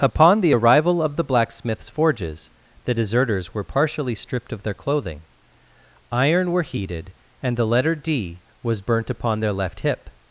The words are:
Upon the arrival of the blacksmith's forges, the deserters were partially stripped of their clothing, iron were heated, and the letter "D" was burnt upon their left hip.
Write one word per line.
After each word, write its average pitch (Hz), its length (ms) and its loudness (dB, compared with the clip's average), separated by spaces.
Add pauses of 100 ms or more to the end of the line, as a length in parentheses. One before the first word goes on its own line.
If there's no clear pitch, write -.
Upon 170 380 4
the 160 140 4
arrival 151 500 4
of 147 140 -2
the 160 80 -2
blacksmith's 117 640 -2
forges, 107 640 -2 (340)
the 123 100 -2
deserters 110 580 0
were 104 120 -6
partially 139 500 -2
stripped - 380 -6
of 101 100 -10
their 104 100 -4
clothing, 98 500 -4 (920)
iron 165 400 2
were 175 100 0
heated, 87 480 -6 (320)
and 123 140 -2
the 113 100 2
letter 131 300 2
"D" 117 440 -4 (220)
was 113 180 -2
burnt 113 300 0
upon 113 300 -2
their 107 120 0
left 95 280 -4
hip. - 320 -4 (200)